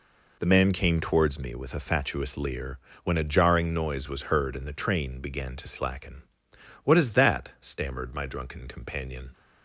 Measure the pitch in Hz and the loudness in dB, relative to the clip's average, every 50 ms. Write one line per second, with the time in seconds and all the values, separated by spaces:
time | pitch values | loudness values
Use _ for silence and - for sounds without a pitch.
0 | _ _ _ _ _ _ _ _ - 87 95 95 95 98 92 - 101 85 85 80 | _ _ _ _ _ _ _ _ 4 6 6 8 8 6 4 2 2 2 2 2
1 | - - - 80 78 76 69 65 65 60 57 62 65 65 - 71 - - 85 73 | 2 2 4 4 4 4 0 -4 -6 -8 -6 -8 -8 -6 -8 -8 -2 -2 -2 -2
2 | 71 - - 73 67 67 - 69 71 69 64 62 64 67 67 - _ _ - - | -2 -4 -4 -4 -4 -4 -4 -4 -4 -4 -4 -6 -8 -8 -10 -12 _ _ -20 -6
3 | _ 90 85 80 78 76 71 92 87 87 87 85 85 82 82 82 80 78 71 67 | _ 0 0 0 0 4 6 6 8 8 6 4 2 0 0 0 0 -2 -2 -4
4 | 67 - 69 67 - - 80 73 69 65 62 69 65 71 69 - - 117 95 78 | -4 -4 -6 -8 -2 0 0 0 0 0 -4 -6 -8 -8 -6 -4 -2 0 0 0
5 | 71 65 65 65 67 69 69 71 67 64 65 64 - - - - 65 65 65 67 | -2 -4 -6 -8 -8 -8 -6 -6 -6 -6 -8 -6 -6 -6 -4 -4 -4 -4 -4 -8
6 | - - 64 69 - _ _ _ _ _ - - - - - - _ 135 156 175 | -12 -14 -16 -16 -18 _ _ _ _ _ -20 -20 -20 -20 -20 -6 _ 4 4 6
7 | 147 117 107 127 135 117 76 60 - - - _ - - - - 78 65 64 64 | 6 4 4 4 4 4 2 0 -6 -12 -20 _ -4 -2 -2 -2 -2 -6 -4 -6
8 | 64 64 65 71 71 67 67 69 64 64 - - 62 62 - - 62 - - 73 | -8 -6 -6 -8 -8 -6 -6 -8 -8 -10 -12 -12 -12 -12 -12 -12 -12 -8 -8 -8
9 | 64 64 65 62 65 65 - _ _ _ _ _ | -8 -8 -10 -12 -12 -14 -18 _ _ _ _ _